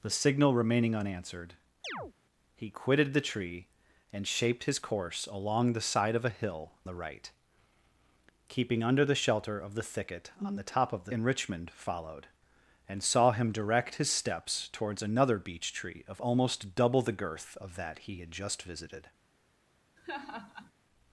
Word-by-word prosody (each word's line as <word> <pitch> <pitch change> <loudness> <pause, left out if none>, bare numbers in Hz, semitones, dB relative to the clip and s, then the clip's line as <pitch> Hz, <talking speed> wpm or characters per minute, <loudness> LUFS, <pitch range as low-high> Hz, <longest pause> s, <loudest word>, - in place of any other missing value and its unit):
The 110 - -5
signal 140 +4 +5
remaining 115 -1 +4
unanswered, 90 -4 -6 1.0
he 110 - -10
quitted 135 +7 +3
the 145 - +5
tree, 90 -9 -5 0.5
and 100 0 -6
shaped 120 +4 +1
his 140 -2 +1
course - - -4
along 110 +5 +1
the 110 - -3
side 110 +2 +2
of 120 - +1
a 130 - +2
hill 85 -5 -6
the 90 -1 -10
right. 85 -2 -10 1.2
Keeping 120 -2 0
under 130 +5 +5
the 145 0 +4
shelter 105 -5 +1
of 100 +2 -12
the 115 - -2
thicket - - -8
on 200 0 -4
the - - -8
top 125 -1 +1
of 105 -6 -5
the - - -11
and 115 -1 -1
Richmond 100 -10 -1
followed, 80 -4 -8 0.6
and 95 0 -7
saw 125 -1 +7
him 115 -1 0
direct 110 +3 +1
his 150 -3 +1
steps - - 0
towards 105 -2 -4
another 115 +1 +3
beech 85 -2 -6
tree - - -8
of - - -13
almost 120 -5 +1
double 125 +1 +5
the 115 - -1
girth 100 0 -7
of 95 -1 -14
that 80 -4 -8
he 100 -4 -11
had 85 -2 -15
just 100 +4 -4
visited. 85 -3 -12
110 Hz, 160 wpm, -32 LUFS, 95-125 Hz, 1.2 s, saw